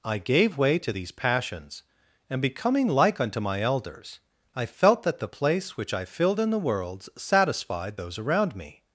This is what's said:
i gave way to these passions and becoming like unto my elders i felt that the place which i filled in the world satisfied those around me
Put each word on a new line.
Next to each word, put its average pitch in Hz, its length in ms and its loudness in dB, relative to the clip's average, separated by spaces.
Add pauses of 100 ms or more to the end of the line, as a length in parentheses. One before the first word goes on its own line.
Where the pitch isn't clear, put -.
i 107 140 -2
gave 156 400 2
way 139 220 4
to 131 120 -4
these 92 220 -6
passions 117 680 -2 (480)
and 135 100 -2
becoming 247 480 0
like 165 320 2
unto 110 220 -2
my 98 180 -2
elders 120 600 -4 (360)
i 127 80 -4
felt 220 400 4
that 165 160 -2
the 104 80 -4
place 160 500 -2
which - 160 -6
i 92 120 -4
filled 185 340 0
in 220 140 0
the 208 140 -2
world 95 500 -4
satisfied 104 800 0
those 87 220 -8
around 147 400 -2
me 76 240 -14 (140)